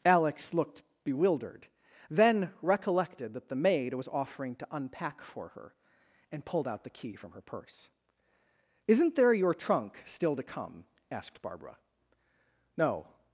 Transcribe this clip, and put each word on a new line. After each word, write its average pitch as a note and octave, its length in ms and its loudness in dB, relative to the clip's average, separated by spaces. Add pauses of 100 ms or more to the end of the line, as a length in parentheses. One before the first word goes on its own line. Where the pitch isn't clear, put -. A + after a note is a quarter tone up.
Alex E3+ 480 4
looked D#3+ 300 -2 (200)
bewildered, E3+ 640 0 (420)
then G3+ 520 4
recollected F3 720 0
that B2 160 -12
the C#3 60 -6
maid C#3 380 2
was C3 140 -6
offering C3+ 480 -6
to C3 160 -12
unpack D3 500 -8
for - 280 -14
her, - 240 -18 (580)
and D3+ 140 -12
pulled D3+ 220 -4
out G#2+ 160 -8
the B2+ 60 -14
key A2 260 -12
from F2+ 180 -16
her F#2 100 -18
purse. - 480 -14 (1000)
"Isn't D4 280 4
there B3 180 6
your F#3 200 2
trunk B2+ 520 -2
still D3+ 300 -2
to B2 80 -6
come?" F2+ 420 -12 (260)
asked - 300 -12
Barbara. - 360 -12 (1000)
"No. A2+ 300 0 (260)